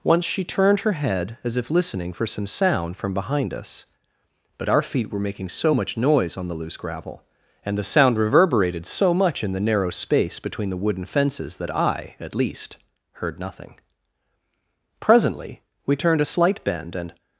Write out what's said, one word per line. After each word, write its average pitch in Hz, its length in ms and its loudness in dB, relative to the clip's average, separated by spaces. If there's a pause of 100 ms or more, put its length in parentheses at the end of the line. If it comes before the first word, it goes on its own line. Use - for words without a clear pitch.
Once 170 220 4
she - 180 -4
turned 196 360 2
her 214 140 0
head 110 500 -2
as 117 140 -2
if 120 120 -4
listening 123 420 0
for 107 160 -4
some 104 220 -4
sound 92 480 0
from 98 180 -4
behind 98 400 -2
us, - 300 -10 (760)
but 92 120 -2
our 135 120 4
feet - 300 -4
were 101 80 -2
making 98 300 -4
so 156 260 2
much 110 240 -2
noise 117 400 2
on 92 100 -4
the 87 60 -4
loose 82 220 -8
gravel, 80 460 -8 (440)
and 104 100 -2
the 101 80 -2
sound 131 320 4
reverberated 107 680 2
so 185 260 0
much 175 300 0
in 98 100 -2
the 95 80 -2
narrow 101 300 2
space - 480 0
between 104 320 -4
the 92 80 -4
wooden 92 260 -2
fences 139 520 -2
that 87 180 -6
I, 123 460 -2
at 82 160 -8
least, - 420 -4 (360)
heard 82 260 -6
nothing. 90 400 -12 (1200)
Presently 131 600 2 (240)
we 143 100 2
turned 160 260 2
a 147 40 2
slight 180 400 2
bend 85 320 -4
and 87 180 -6 (260)